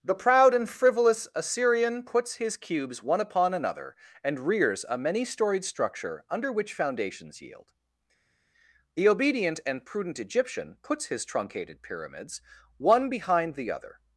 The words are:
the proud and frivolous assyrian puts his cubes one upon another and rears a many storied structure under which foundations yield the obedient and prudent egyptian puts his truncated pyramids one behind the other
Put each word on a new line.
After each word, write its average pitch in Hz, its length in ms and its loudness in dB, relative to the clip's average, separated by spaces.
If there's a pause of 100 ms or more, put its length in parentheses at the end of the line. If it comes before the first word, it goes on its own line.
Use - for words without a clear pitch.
the 185 120 0
proud 254 400 8
and 240 120 0
frivolous 233 680 4
assyrian 240 720 0
puts 240 320 -2
his 220 200 -4
cubes 135 460 -6
one 151 180 2
upon 185 320 0
another 90 440 -6 (280)
and 139 160 -2
rears 139 480 2
a 123 80 -2
many 170 300 -2
storied 202 380 -2
structure 92 680 -4
under 226 200 -4
which 208 220 -4
foundations 107 680 -6
yield - 320 -20 (1200)
the 185 140 4
obedient 208 580 2
and 131 180 -4
prudent 175 360 -8
egyptian 101 640 -4
puts 294 220 -6
his - 180 -6
truncated 98 580 -6
pyramids 80 580 -12 (360)
one 240 340 2
behind 170 460 -2
the 117 160 -6
other - 260 -10 (180)